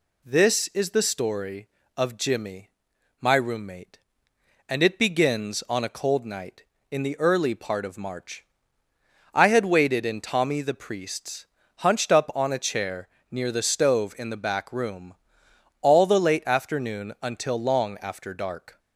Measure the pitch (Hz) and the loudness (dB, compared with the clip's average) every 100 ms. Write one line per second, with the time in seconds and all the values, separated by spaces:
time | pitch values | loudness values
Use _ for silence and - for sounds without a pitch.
0 | _ _ 120 139 208 - - 196 185 220 | _ _ 0 4 4 2 -4 -4 0 0
1 | 208 - 113 104 98 98 104 _ _ - | 0 -2 -4 -4 -8 -12 -16 _ _ -4
2 | 127 110 139 123 104 92 98 _ _ _ | -4 -2 -2 -2 -4 -14 _ _ _ _
3 | _ _ 123 135 120 113 101 90 87 _ | _ _ 2 4 2 -6 -10 -14 -18 _
4 | _ _ _ _ _ _ - 135 180 - | _ _ _ _ _ _ -8 2 2 2
5 | 220 160 151 113 104 104 - 123 113 - | -2 2 2 2 -4 -8 -4 -2 -2 -4
6 | 139 139 117 98 92 _ _ _ _ 139 | -2 0 -2 -12 -12 _ _ _ _ -6
7 | 139 147 160 185 147 110 - 104 98 92 | -6 0 2 2 0 -4 -4 -4 -4 -10
8 | 98 87 - - _ _ _ _ _ _ | -10 -12 -14 -18 _ _ _ _ _ _
9 | _ _ _ - 190 226 196 170 143 123 | _ _ _ 4 6 6 4 4 4 2
10 | 113 107 - 127 131 147 139 127 - 104 | -2 -6 -2 0 0 -2 -4 -8 -10 -12
11 | 92 - - - - _ _ _ 175 208 | -10 -12 -12 -16 -18 _ _ _ 0 0
12 | - 160 151 139 135 131 - 113 98 92 | 4 2 2 -4 -2 -2 -4 -4 -4 -8
13 | 92 _ _ 123 123 117 - - 147 120 | -14 _ _ -6 -4 -2 -2 2 4 4
14 | 101 - 113 107 104 98 - 123 120 92 | -2 -8 -10 -6 -4 -4 -6 -6 -6 -8
15 | 90 - _ _ _ _ _ _ 143 156 | -16 -20 _ _ _ _ _ _ 6 6
16 | 185 202 170 156 - 131 - 147 120 104 | 6 4 4 0 0 -2 0 -6 -4 -8
17 | 104 - 123 113 143 117 120 131 107 101 | -10 -8 -10 -6 -4 -2 2 2 0 -6
18 | 98 - 101 92 95 85 - _ _ | -12 -10 -12 -6 -6 -6 -14 _ _